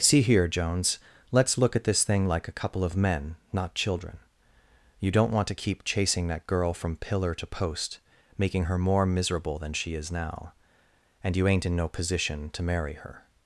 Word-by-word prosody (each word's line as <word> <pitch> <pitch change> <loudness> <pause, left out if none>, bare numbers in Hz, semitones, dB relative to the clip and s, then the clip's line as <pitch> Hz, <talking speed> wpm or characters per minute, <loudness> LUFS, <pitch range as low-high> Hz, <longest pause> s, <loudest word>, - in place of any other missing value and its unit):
See 145 -3 +9
here, 105 -8 +5
Jones; 85 +1 +1 0.3
let's 130 0 +5
look 125 -2 +4
at 115 - +1
this 110 -4 +5
thing 100 -2 +2
like 85 -2 -1
a - - -8
couple 95 - -4
of 90 +1 -2
men, 85 -5 0 0.2
not 95 -2 -3
children. 90 -2 -2 0.8
You 95 - 0
don't 110 +2 +4
want 105 -2 +1
to 100 - -4
keep 95 0 -4
chasing 95 -3 +2
that 80 -1 -6
girl 90 -2 +1
from 85 -1 -6
pillar 90 0 -2
to - - -7
post, - - -4 0.4
making 95 -1 0
her 90 +1 -1
more 95 +1 +3
miserable 90 -5 -1
than 75 -1 -8
she 85 +1 -2
is 80 +1 -6
now. 85 0 -7 0.7
And 95 -1 -1
you 95 +1 +3
ain't 95 -1 +3
in 85 - 0
no 85 -1 0
position 80 -4 -2
to 90 - -7
marry 85 -4 -2
her. - - -16
90 Hz, 195 wpm, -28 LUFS, 85-95 Hz, 0.8 s, See